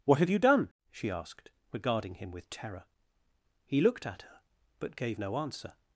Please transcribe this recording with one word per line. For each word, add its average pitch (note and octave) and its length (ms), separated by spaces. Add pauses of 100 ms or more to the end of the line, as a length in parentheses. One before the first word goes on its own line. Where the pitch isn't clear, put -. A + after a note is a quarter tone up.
'What C#3 140
have E3+ 100
you G3 100
done?' B3 320 (180)
she - 200
asked: - 400 (240)
regarding G#2+ 420
him F#2+ 160
with F2 180
terror. G2 340 (800)
He C#3 160
looked A#3+ 240
at G2 160
her, - 180 (400)
but - 160
gave A#2 240
no G#2 200
answer. C#3+ 360 (220)